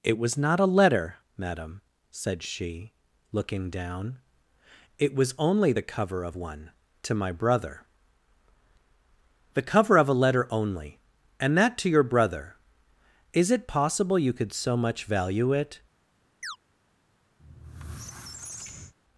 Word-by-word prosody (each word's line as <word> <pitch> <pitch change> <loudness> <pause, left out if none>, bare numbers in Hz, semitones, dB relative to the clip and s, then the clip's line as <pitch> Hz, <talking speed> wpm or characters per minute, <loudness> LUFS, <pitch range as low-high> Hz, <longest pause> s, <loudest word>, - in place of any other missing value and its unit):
"It 115 - +1
was 120 +1 -1
not 150 +5 +1
a 195 - +6
letter, 185 - +4 0.2
madam," 85 +1 -9 0.3
said - - -6
she, 85 +5 -8 0.4
looking 95 -2 -5
down, 90 +7 -8 0.8
"it 145 -1 +1
was 135 -1 +1
only 175 +1 +3
the 120 - -1
cover 95 -4 -6
of 85 +1 -9
one 80 -3 -12 0.3
to - - -3
my 95 -3 -3
brother." 120 +8 -1 1.7
"The - - 0
cover 215 -1 +5
of 155 -2 +7
a 135 -2 +2
letter 130 -2 +3
only! 100 -9 -5 0.4
and 140 +5 +2
that 240 +5 +4
to 190 - 0
your 150 -3 +6
brother! 115 -7 0 0.8
is 175 +6 +3
it 250 -2 +1
possible 180 +6 +1
you 130 -6 0
could 115 -5 -5
so 125 -1 -2
much 115 -1 -2
value 105 +4 -1
it?" 145 +1 -2
120 Hz, 125 wpm, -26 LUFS, 95-150 Hz, 1.7 s, of